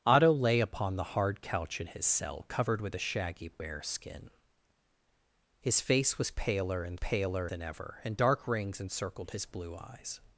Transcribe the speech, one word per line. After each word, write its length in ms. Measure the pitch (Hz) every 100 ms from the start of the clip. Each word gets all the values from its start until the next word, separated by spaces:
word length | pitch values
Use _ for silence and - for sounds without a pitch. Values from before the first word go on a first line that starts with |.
Otto 260 | 117 135 165
lay 280 | 151 120 117
upon 360 | 110 - 98
the 80 | 95
hard 380 | 87 107 101 104
couch 380 | - 92 82 -
in 80 | 82
his 180 | -
cell, 400 | - - 80 73 -
covered 340 | - 123 110
with 140 | 104
a 40 | 90
shaggy 500 | - 107 87 82 82
bear 340 | - 80 73
skin. 480 | - - - - - _ _ _ _ _ _ _ _ _ _ _ _ _
His 200 | 127 -
face 380 | - 135 135 -
was 140 | 127
paler 520 | - - 98 92 92
and 160 | 87 87
paler 520 | - 107 95 92 87
than 140 | 87
ever, 380 | 82 78 - -
and 120 | 113 107
dark 300 | 123 143 -
rings 340 | 113 98 95
encircled 520 | 95 - 95 - 90
his 140 | 101 -
blue 300 | 92 85 85
eyes. 440 | 85 127 - - -